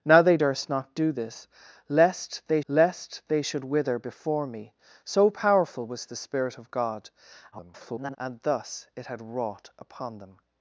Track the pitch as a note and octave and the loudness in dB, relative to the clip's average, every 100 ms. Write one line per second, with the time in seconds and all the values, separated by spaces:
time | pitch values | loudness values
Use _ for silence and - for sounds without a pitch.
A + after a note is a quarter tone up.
0 | D3+ D#3+ F3 E3 D3 C3 - C3+ C3 - | 8 8 8 6 2 0 -4 -6 -6 -4
1 | D#3+ C3 A2+ - - _ - - _ D3 | -2 -2 -8 -12 -20 _ -20 -20 _ 4
2 | F3 F#3 - - - D#3 C#3+ C#3+ F3 - | 4 2 -14 -14 -2 -2 0 2 2 2
3 | - - _ D#3 C#3 C#3+ C3 D3 C3+ A#2+ | -16 -18 _ -2 -2 -6 -2 -2 0 -4
4 | A#2+ - D#3+ D3+ C#3 A2+ G#2+ _ _ - | -6 -8 -6 -4 -6 -10 -14 _ _ -20
5 | - G3+ G#3 G3+ G#3 G3+ E3 - A2+ B2 | -2 4 4 4 2 4 2 -4 -8 -10
6 | - A#2+ - C#3 B2+ B2 A#2 B2+ A#2 G#2+ | -12 -14 -6 -4 -4 -6 -8 -4 -4 -6
7 | - _ - - - - F2 E2+ - A#2+ | -14 _ -20 -20 -20 -20 -20 -20 -12 -10
8 | C#3 C3+ C3 A#2+ D3+ B2+ - - - - | -10 -10 -12 -6 -2 -2 -4 -16 -16 -16
9 | A#2+ A#2 A2+ B2 A2+ G2 - _ - - | -12 -12 -8 -6 -6 -8 -20 _ -20 -12
10 | B2 G#2+ F#2+ G2 _ _ | -12 -12 -20 -20 _ _